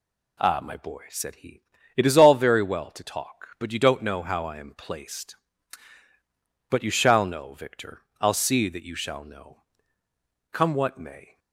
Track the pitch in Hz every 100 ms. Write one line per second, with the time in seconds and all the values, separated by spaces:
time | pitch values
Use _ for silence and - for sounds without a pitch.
0 | _ _ _ _ 92 76 71 76 - 67
1 | - - 71 - 85 - _ _ _ -
2 | 131 143 151 131 123 117 98 90 73 -
3 | - - 71 - - - 113 113 131 131
4 | 110 92 87 90 82 76 71 - - 80
5 | 67 - - - _ _ _ - - -
6 | _ _ _ _ _ _ _ 127 110 -
7 | 131 113 95 82 69 69 78 - - -
8 | _ _ 104 101 - 131 98 85 87 82
9 | - 73 73 71 71 _ _ _ _ _
10 | _ _ _ _ _ - 165 139 131 -
11 | 76 69 - _ _